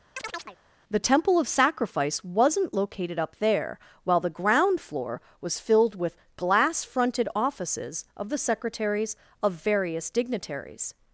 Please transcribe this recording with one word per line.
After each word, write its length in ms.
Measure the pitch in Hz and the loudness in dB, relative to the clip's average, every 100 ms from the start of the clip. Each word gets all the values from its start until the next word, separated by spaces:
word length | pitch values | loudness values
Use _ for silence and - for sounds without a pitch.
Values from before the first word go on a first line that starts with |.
| _ - - 349 - 185 _ _ _ | _ -14 -10 -10 -12 -20 _ _ _
The 100 | 208 | -2
Temple 380 | - 277 359 349 | 2 2 4 2
of 100 | 262 | 2
Sacrifice 760 | - 269 - 220 - 143 - | 2 2 2 -4 0 -2 -2
wasn't 500 | 180 180 262 349 381 | -4 2 4 4 -2
located 440 | 202 196 - 180 165 | -2 -4 -4 -4 -4
up 180 | 160 _ | -4 _
there, 380 | 214 190 - - - _ | 0 2 -2 -10 -18 _
while 160 | - 175 | 2 2
the 100 | 175 | 2
ground 500 | 156 190 240 381 370 | 0 2 4 4 0
floor 400 | - 151 117 120 _ _ | -4 -6 -4 -8 _ _
was 200 | 175 - | -8 -8
filled 360 | - 220 226 202 | 4 4 4 0
with 200 | 175 _ _ - | -6 _ _ -6
glass 480 | 180 202 285 339 | 2 4 4 0
fronted 440 | - 262 247 247 214 | -6 -2 0 0 -2
offices 680 | 208 254 - 277 - 120 160 - - | 0 -2 -4 -8 -8 -8 -12 -14 -12
of 120 | 208 | -6
the 100 | 277 | -4
secretaries 800 | - 220 226 - 208 208 220 - _ _ | -2 -2 -4 -4 -2 -2 -4 -8 _ _
of 100 | 208 | -2
various 580 | 170 214 208 180 160 - | 0 0 0 0 -4 -2
dignitaries. 840 | 233 247 220 - 143 - - - - _ | -2 -2 -6 -6 -10 -10 -12 -12 -12 _